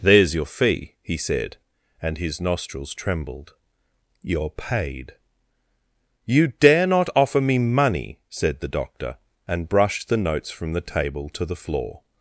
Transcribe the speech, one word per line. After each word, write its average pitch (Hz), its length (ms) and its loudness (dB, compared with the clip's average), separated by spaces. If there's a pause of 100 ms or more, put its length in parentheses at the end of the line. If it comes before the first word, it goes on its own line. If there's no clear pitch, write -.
"There's 98 320 6
your 78 140 -4
fee," - 540 -2
he 82 160 -4
said, 62 400 -4 (420)
and 82 180 -4
his 82 220 -6
nostrils 85 540 -6
trembled. 71 600 -6 (680)
"You're 78 280 -2
paid." 69 640 -8 (1080)
"You 143 240 4
dare 151 380 6
not 185 300 2
offer 139 260 4
me 135 160 2
money," 117 640 0 (100)
said 76 300 -2
the 73 80 -6
doctor, 67 500 -6 (320)
and 85 200 -4
brushed 101 400 2
the 117 80 2
notes 80 340 -2
from 80 220 -6
the 85 80 -2
table 71 500 -4
to - 140 -6
the 85 120 -6
floor. - 460 -8 (180)